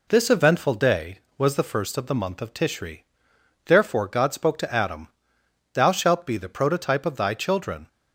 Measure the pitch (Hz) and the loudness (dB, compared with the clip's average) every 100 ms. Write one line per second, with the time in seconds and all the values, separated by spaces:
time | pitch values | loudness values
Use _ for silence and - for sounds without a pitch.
0 | _ 226 220 208 147 170 - 107 131 90 | _ 0 4 4 4 4 0 2 2 2
1 | 80 98 _ - 139 139 - 110 98 - | -2 -16 _ -2 0 0 -2 -4 -4 -6
2 | 123 135 92 90 113 - 160 - 87 80 | -4 -4 -4 -6 -12 -4 -4 -4 -10 -14
3 | _ _ _ _ _ _ - 175 208 113 | _ _ _ _ _ _ 4 4 4 -2
4 | 101 123 139 - 160 156 156 117 98 78 | -2 0 0 0 -2 -2 -4 -2 -2 -6
5 | 78 _ _ _ _ _ _ - 143 190 | -16 _ _ _ _ _ _ 2 2 4
6 | 175 175 - 107 92 - 143 175 - 139 | 0 0 -2 -6 -6 -2 -2 0 -2 -2
7 | 170 135 101 113 - 190 139 80 78 _ | -2 -2 -4 -2 -2 -2 -4 -10 -14 _
8 | _ | _